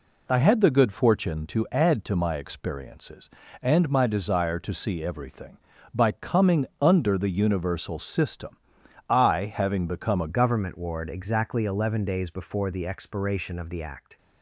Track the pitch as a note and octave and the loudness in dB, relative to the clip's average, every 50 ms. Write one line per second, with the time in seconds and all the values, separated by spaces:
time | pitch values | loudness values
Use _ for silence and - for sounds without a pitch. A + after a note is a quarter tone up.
0 | _ _ _ _ _ - C3 B2+ B2+ F3+ B3 A3+ G3+ D#3+ B2+ C#3 C3 A2 - - | _ _ _ _ _ 0 2 4 6 4 6 6 4 6 6 6 4 4 4 2
1 | B2+ A#2 A2 - - F#2+ D#2 D#2 D#2 - - A2+ G#2+ - - C3 D#3 F3 D#3 A2+ | 4 4 4 4 0 -4 -2 -4 -6 -2 -2 -2 -2 0 0 2 2 2 2 0
2 | - - G2+ F2+ F2 E2+ D#2+ D2 C#2+ - - - - E2+ D2 C#2 C2+ A#1 - - | 0 0 0 0 2 0 -2 -4 -6 -10 -14 -8 -6 -6 -6 -6 -10 -12 -16 -16
3 | - - - - - - - - - - - - - B2+ D3 F3 E3+ C#3 C#3 C3+ | -16 -18 -16 -16 -18 -20 -20 -20 -20 -20 -20 -6 0 2 2 2 2 2 2 2
4 | B2+ A#2 A2 G#2 E2+ F#2 G2 F2 F2 E2 E2+ F2 - - F#2 - - A2 F#2 E2 | 2 2 0 -2 0 0 0 0 2 0 -2 -4 -4 -6 -6 -4 -4 -4 -4 -2
5 | D#2 F2 D#2+ D2+ C#2 C2 _ - - - - _ _ _ _ - - - - A2+ | -4 -4 -6 -6 -10 -12 _ -16 -18 -18 -18 _ _ _ _ -20 -20 -10 0 0
6 | A2+ A2 G2+ _ - - - F3+ G3 F#3 F3 D#3 C3 - _ _ C#3 E3 F#3+ F3+ | 0 0 0 _ -8 0 2 4 4 4 4 2 0 -2 _ _ 4 4 4 4
7 | A#2+ G#2 G2 F#2+ G2 G2 F2 F#2 G#2 G#2+ G#2 F#2+ E2+ F2+ F2 D#2+ - - E2+ D#2 | 4 2 0 2 0 0 0 2 2 2 2 0 0 -2 -4 -4 -6 -8 -8 -10
8 | - - - - D#3 - - _ - - - _ _ _ _ _ _ - _ - | -10 -6 -2 -2 -2 -2 -4 _ -14 -14 -14 _ _ _ _ _ _ -20 _ -20
9 | _ - A#2 B2 B2+ G#2+ E2 E2+ G2 G#2+ - - G2 G2 G2+ G2 F2+ D#2+ F2+ - | _ 0 2 4 4 4 2 0 -4 -4 -2 -2 0 0 2 0 0 -2 -4 -4
10 | - A2+ G#2 F2+ E2 D#2+ F2 A#2+ B2 A#2 A#2+ A2 G2 F2+ - - F2 E2+ E2 D#2+ | -2 -2 0 0 -2 -2 0 0 2 2 2 -2 -2 -4 -6 -8 -8 -6 -6 -6
11 | D#2+ D#2 D2 F#2 F#2 G2+ A2+ A2 A2 - - A#2 A2 G2+ F#2+ G2+ A2 A2 A2 A2 | -6 -6 -8 -8 -4 -2 0 0 0 0 -2 -2 -2 0 0 0 0 0 0 -2
12 | G2+ F#2+ F#2+ F#2 F#2 F2 _ F#2 F2+ - - G#2 G2 G2 F#2 F#2 E2+ F2+ F#2+ - | -2 -2 -2 -2 -4 -4 _ -10 -10 -6 -4 -4 -2 -2 -4 -4 -6 -6 -6 -8
13 | - - - G2+ G2 G2+ G2+ F#2 - - F2 F2 E2+ E2+ F2+ E2+ D#2 D2 C2+ - | -10 -8 -6 -4 -4 -2 -2 -4 -4 -6 -8 -8 -8 -8 -8 -8 -8 -8 -12 -14
14 | _ _ - _ _ _ _ _ | _ _ -20 _ _ _ _ _